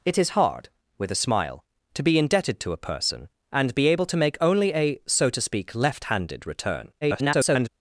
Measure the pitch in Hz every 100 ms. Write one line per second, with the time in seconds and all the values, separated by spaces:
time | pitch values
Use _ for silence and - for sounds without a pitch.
0 | - 180 175 214 127 62 - _ _ _
1 | 95 95 - 107 76 64 _ _ _ -
2 | 147 160 147 196 - 110 90 82 - 73
3 | - 60 - _ _ 139 135 131 143 170
4 | 180 170 151 - 165 202 196 156 151 139
5 | - - 135 120 - 107 90 113 139 -
6 | - 104 85 65 80 76 101 73 53 _
7 | 147 - 139 147 127 135 120 _